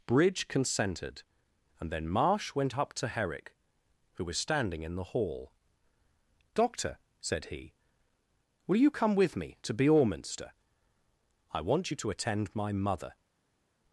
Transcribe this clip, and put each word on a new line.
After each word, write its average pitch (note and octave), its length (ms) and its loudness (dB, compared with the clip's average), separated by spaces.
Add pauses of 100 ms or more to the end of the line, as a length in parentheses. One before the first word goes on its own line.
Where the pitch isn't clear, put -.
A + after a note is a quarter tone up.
Bridge E3+ 420 4
consented, G2 760 -2 (560)
and E2 120 -6
then D#2+ 160 -4
Marsh D3 460 0
went C3+ 240 -2
up C#3 160 -4
to - 140 -4
Herrick G2+ 480 -6 (580)
who F#2 120 -6
was E2 120 -4
standing G2+ 460 -2
in E2 120 -6
the F2+ 100 -6
hall. D2+ 460 -4 (1000)
"Doctor," - 460 0 (200)
said - 260 -4
he, - 280 -12 (920)
"will F#3 100 2
you C#4+ 140 8
come G#3+ 240 2
with F#3+ 200 4
me D#2 280 -6
to A#2 100 -4
Beorminster? A2+ 760 4 (1000)
I D#2+ 100 -4
want C3+ 300 0
you D3+ 80 -4
to A2 140 -4
attend G#2 440 -4
my G#2 180 -2
mother." G2 420 -2 (800)